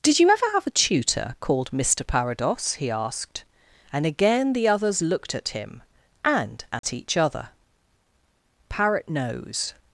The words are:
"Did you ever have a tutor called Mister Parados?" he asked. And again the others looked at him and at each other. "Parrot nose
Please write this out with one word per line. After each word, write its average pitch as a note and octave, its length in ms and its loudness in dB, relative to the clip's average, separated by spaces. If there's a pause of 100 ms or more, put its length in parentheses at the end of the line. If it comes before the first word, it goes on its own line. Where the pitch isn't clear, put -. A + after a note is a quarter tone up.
"Did D4+ 160 4
you F4 120 8
ever G#4+ 240 4
have G4 120 2
a - 100 -4
tutor A#2 640 0
called C3 320 -2
Mister C3 320 0
Parados?" B2 720 -2
he C3 140 -4
asked. - 540 -6 (480)
And D3 140 0
again A#3 480 2
the A#3 120 0
others G#3 360 2
looked E3+ 320 -2
at - 160 -6
him G#2+ 320 -10 (420)
and C3+ 480 -2
at - 220 -6
each - 240 -4
other. D#3 320 0 (1200)
"Parrot G#3 400 0
nose - 640 -6 (200)